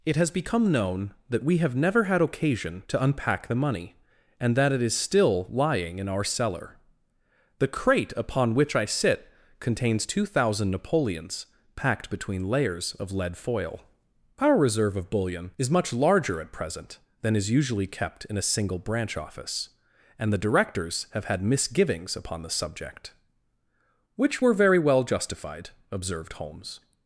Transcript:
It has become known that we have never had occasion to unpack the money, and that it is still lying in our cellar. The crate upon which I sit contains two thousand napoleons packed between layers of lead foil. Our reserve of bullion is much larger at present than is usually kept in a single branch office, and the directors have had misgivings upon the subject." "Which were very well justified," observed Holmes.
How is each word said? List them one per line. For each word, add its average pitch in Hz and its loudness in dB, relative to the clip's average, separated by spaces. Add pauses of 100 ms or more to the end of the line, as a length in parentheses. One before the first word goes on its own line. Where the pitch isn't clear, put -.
It 156 0
has 165 2
become 208 0
known 101 0 (160)
that 117 0
we 170 2
have 147 0
never 196 2
had 185 2
occasion 110 -2
to 123 0
unpack 131 0
the 120 0
money, 120 -2 (440)
and 120 2
that 139 4
it 127 0
is 117 0
still 120 4
lying 104 0
in 98 -4
our 98 -2
cellar. - -4 (800)
The 135 4
crate - 2
upon 117 0
which 143 2
I 110 2
sit - 0 (320)
contains 113 0
two 202 0
thousand 110 0
napoleons 95 -2 (280)
packed - -2
between 92 -4
layers 104 -2
of 95 -8
lead 90 -4
foil. 98 -6 (560)
Our 294 4
reserve 107 2
of 90 -6
bullion 90 -2
is 127 -2
much 180 2
larger 135 2
at 80 -12
present - -10 (220)
than 110 2
is 101 0
usually 120 2
kept - -8
in 104 -4
a - -2
single 92 0
branch 107 -4
office, - -10 (480)
and 107 0
the 101 0
directors 104 0
have 107 -4
had 95 -2
misgivings 117 0
upon 85 -10
the 82 -12
subject." - -8 (1040)
"Which 277 0
were 247 6
very 190 6
well 139 4
justified," 87 -6 (200)
observed 90 -6
Holmes. 80 -14 (240)